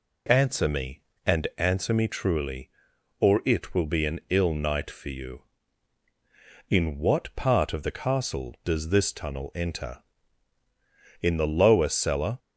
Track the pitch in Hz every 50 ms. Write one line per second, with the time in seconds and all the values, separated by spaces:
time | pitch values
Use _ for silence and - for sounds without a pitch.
0 | _ _ _ _ _ - 123 131 139 127 - - 87 76 73 69 65 64 65 _
1 | _ _ _ _ _ 101 87 80 76 - _ - 85 90 92 95 - - 113 110
2 | 113 110 - - - 98 85 78 71 69 65 65 65 _ _ _ _ _ _ _
3 | _ _ _ _ 113 101 98 - - 135 117 87 - - - 95 82 76 85 80
4 | 76 76 78 - _ _ 92 98 95 85 78 76 73 76 73 73 73 - - -
5 | - 73 67 65 65 64 64 65 _ _ _ _ _ _ _ _ _ _ _ _
6 | _ _ _ _ _ _ _ _ _ - - - _ _ - 90 82 80 71 69
7 | 76 95 131 175 - - _ - - 131 123 98 78 - - 78 71 78 - -
8 | - 131 135 135 127 - - 69 65 62 58 _ _ 82 82 78 78 80 92 101
9 | - - - - - 73 69 67 67 - _ 87 87 87 85 - 65 60 62 -
10 | _ _ _ _ _ _ _ _ _ _ _ _ _ _ _ _ _ _ _ _
11 | _ - _ - - 87 85 80 78 76 76 82 95 110 113 92 78 73 - -
12 | - 82 71 69 76 95 120 - _ _ _